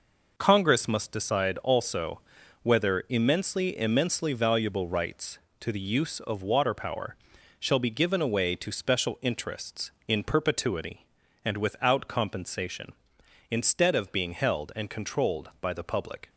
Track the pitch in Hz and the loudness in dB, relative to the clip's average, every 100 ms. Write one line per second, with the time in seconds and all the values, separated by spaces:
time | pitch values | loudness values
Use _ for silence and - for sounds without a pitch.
0 | _ _ _ _ - 202 165 120 - 110 | _ _ _ _ 6 8 8 4 4 -2
1 | - 110 - 101 95 92 127 127 - 92 | -2 -6 -2 0 0 0 2 2 2 -4
2 | 80 - _ - - _ 117 113 98 92 | -4 -8 _ -20 -20 _ 2 4 4 0
3 | - 120 117 170 196 190 185 - 110 117 | 0 2 2 2 0 -2 -2 -2 0 2
4 | 170 - 160 123 113 113 107 98 87 87 | 2 -2 -2 0 2 2 0 -2 -2 -2
5 | 85 - - - _ _ - 101 95 120 | -2 -6 -14 -16 _ _ -6 -6 -2 -2
6 | 160 - - 104 95 127 135 - 92 - | -2 -6 -6 -6 0 2 2 -2 -6 -6
7 | - - _ - - _ - 135 123 110 | -8 -12 _ -20 -20 _ 0 0 0 0
8 | 175 185 143 101 90 90 - - - 127 | 0 2 2 2 2 0 -6 -6 0 0
9 | - - 127 117 - - - - - _ | 0 -2 -2 -2 -6 -8 -12 -12 -12 _
10 | - - - 156 151 147 123 85 85 - | -2 -2 2 0 2 0 -2 -2 -6 -12
11 | _ _ _ _ 113 104 101 - 127 135 | _ _ _ _ -4 0 -2 2 2 2
12 | - - 107 95 90 - 92 - - - | 0 -2 0 -4 -6 -6 -6 -8 -14 -18
13 | _ _ _ - _ 117 - - 175 143 | _ _ _ -20 _ -2 0 2 4 4
14 | 98 98 87 85 131 82 76 113 107 - | 0 -4 -4 0 0 0 -4 -8 -6 -6
15 | 104 - 120 80 - _ 92 87 - 107 | -4 0 0 -2 -8 _ -6 -4 -2 -4
16 | 87 - - | -4 -14 -14